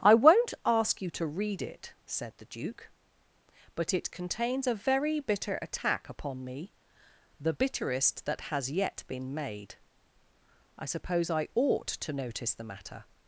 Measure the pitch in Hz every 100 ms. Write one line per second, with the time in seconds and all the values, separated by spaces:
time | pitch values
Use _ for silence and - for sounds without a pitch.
0 | 208 226 277 415 480 - - 226 214 -
1 | 185 - 160 160 208 190 120 - - -
2 | - - 117 - - 117 156 - - _
3 | _ _ _ _ _ - - - 165 185
4 | - - 180 - 240 269 262 214 - 269
5 | 302 311 - 202 - - - - - 131
6 | - - 143 131 127 131 185 _ _ _
7 | - - _ _ 147 147 262 - 170 127
8 | - - - 135 - 147 127 165 196 -
9 | - 127 131 147 139 104 101 - _ _
10 | _ _ _ _ _ _ _ - 139 -
11 | - 175 170 160 151 - 277 151 - -
12 | - 143 127 - 117 - 113 98 - 113
13 | - _